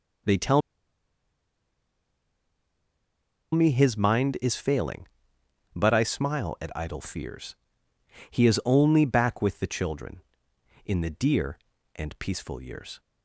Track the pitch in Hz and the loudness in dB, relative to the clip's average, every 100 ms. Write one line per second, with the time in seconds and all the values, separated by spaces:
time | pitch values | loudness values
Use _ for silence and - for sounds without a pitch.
0 | _ _ - 98 - 139 - _ _ _ | _ _ -2 0 2 2 0 _ _ _
1 | _ _ _ _ _ _ _ _ _ _ | _ _ _ _ _ _ _ _ _ _
2 | _ _ _ _ _ _ _ _ _ _ | _ _ _ _ _ _ _ _ _ _
3 | _ _ _ _ _ 165 165 127 139 104 | _ _ _ _ _ 2 4 6 4 4
4 | 101 113 139 135 123 - - 139 78 - | 2 2 0 0 -4 -2 -2 -2 -2 -8
5 | - _ _ _ _ _ _ - 104 110 | -16 _ _ _ _ _ _ 0 2 4
6 | 117 - 143 147 90 - 80 - 82 73 | 0 -2 -4 -2 -4 -6 -10 -8 -8 -8
7 | - - 64 - - - _ _ _ _ | -8 -10 -10 -12 -16 -18 _ _ _ _
8 | _ - - - 120 110 120 135 147 156 | _ -20 -8 4 4 4 2 4 6 4
9 | 143 120 120 - 104 - 92 - 87 76 | 4 2 0 0 -4 -2 -8 -4 -6 -6
10 | 60 92 _ _ _ _ _ _ - 92 | -12 -16 _ _ _ _ _ _ -4 -2
11 | 82 76 139 127 69 71 _ _ _ - | -2 -2 0 0 -2 -8 _ _ _ -10
12 | 76 - - 92 - 64 64 - - - | -10 -8 -8 -6 -8 -12 -12 -14 -14 -20
13 | _ _ | _ _